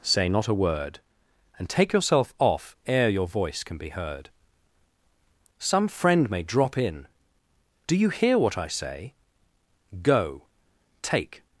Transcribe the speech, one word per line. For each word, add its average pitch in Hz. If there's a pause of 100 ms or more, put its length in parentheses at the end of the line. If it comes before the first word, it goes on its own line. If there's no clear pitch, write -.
say 95
not 101
a 113
word, 78 (580)
And 92
take 190
yourself 151
off 98 (120)
ere 127
your 95
voice 87
can 85
be 76
heard. 73 (1300)
Some 202
friend 175
may 90
drop 123
in! 82 (800)
Do 170
you 208
hear 247
what 117
I 82
say? 73 (880)
Go! 90 (580)
take - (160)